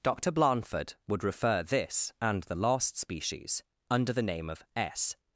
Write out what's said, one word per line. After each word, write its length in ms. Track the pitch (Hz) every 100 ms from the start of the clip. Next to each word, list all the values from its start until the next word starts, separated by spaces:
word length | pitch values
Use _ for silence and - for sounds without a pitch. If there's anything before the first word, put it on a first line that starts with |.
Doctor 280 | 131 - 185
Blanford 640 | 160 147 123 - 80 71 - -
would 160 | 101
refer 380 | 101 - 120 98
this 500 | 82 135 90 - - _
and 220 | 113 101
the 120 | -
last 420 | 87 113 131 - -
species 640 | - 80 - 73 - - _ _ _
(under 220 | 120 123
the 100 | 123
name 260 | 107 82 80
of 140 | 80 -
S. 400 | 117 92 - - - _